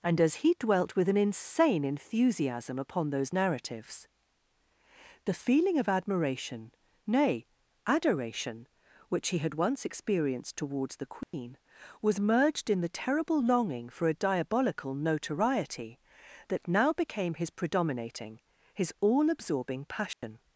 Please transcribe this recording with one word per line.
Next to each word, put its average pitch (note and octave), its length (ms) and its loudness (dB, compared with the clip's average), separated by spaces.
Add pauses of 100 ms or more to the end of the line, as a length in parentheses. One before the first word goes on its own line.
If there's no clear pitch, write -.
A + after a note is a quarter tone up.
And E3+ 160 2
as D#3+ 220 4
he E4 160 4
dwelt F#3 380 0
with F3+ 120 4
an G3 100 2
insane G#3 680 2
enthusiasm C#3+ 920 0
upon D3+ 320 -2
those C#3 240 -2
narratives, D3+ 760 -2 (1160)
the F#3+ 80 0
feeling D#4+ 440 2
of A3+ 120 2
admiration, D#3 840 -2 (340)
nay, G#3+ 400 2 (400)
adoration, B2+ 840 0 (400)
which - 200 -2
he F3+ 100 0
had D#3 160 -2
once G3 300 0
experienced D3 720 -2
towards C#3 420 -4
the C3+ 100 -8
Queen, B2+ 500 -12 (440)
was G3+ 200 2
merged A#3+ 480 2
in G3 100 2
the E3+ 160 -2
terrible D4+ 480 0
longing G#3 460 2
for - 180 -2
a D#3+ 60 4
diabolical F#3+ 800 0
notoriety D#3 1040 -2 (500)
that - 200 -4
now A3+ 240 4
became F#3 420 -2
his E3 140 -4
predominating, B2 920 -4 (340)
his F#3 260 -2
all C#4 300 4
absorbing C#3 540 -4
passion! A2+ 540 -8 (180)